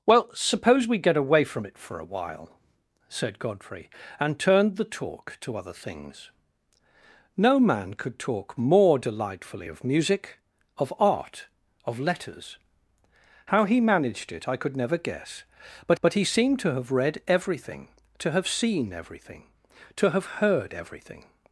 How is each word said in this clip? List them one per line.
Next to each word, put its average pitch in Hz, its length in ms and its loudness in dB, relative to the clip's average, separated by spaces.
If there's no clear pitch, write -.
"Well, 226 280 6
suppose 240 540 2
we 233 100 0
get 165 200 2
away 143 260 4
from 110 220 -6
it 95 120 -16
for - 220 -12
a 80 60 -10
while," 85 540 -10
said 110 300 -8
Godfrey, 98 500 -10
and 147 200 -2
turned 190 380 4
the 220 80 -2
talk - 560 -10
to 117 140 -8
other 90 180 -10
things. 73 580 -14
No 254 220 4
man 107 340 2
could - 240 -8
talk - 400 -6
more 160 400 6
delightfully 104 720 -8
of 80 160 -14
music, 160 560 0
of 139 220 -2
art, 170 480 0
of 117 160 -6
letters. 143 580 -6
How 208 180 4
he 240 140 2
managed 170 520 0
it 82 160 -8
I 131 80 -2
could 131 200 -6
never 135 220 -2
guess, - 460 -10
but 170 140 2
but 170 140 4
he 202 120 2
seemed 254 360 2
to 160 140 0
have 127 160 -4
read 135 360 0
everything, 156 680 -2
to 165 120 -2
have 180 160 0
seen 160 460 -2
everything, 82 560 -16
to 190 160 2
have 185 320 -4
heard 165 320 0
everything. - 500 -16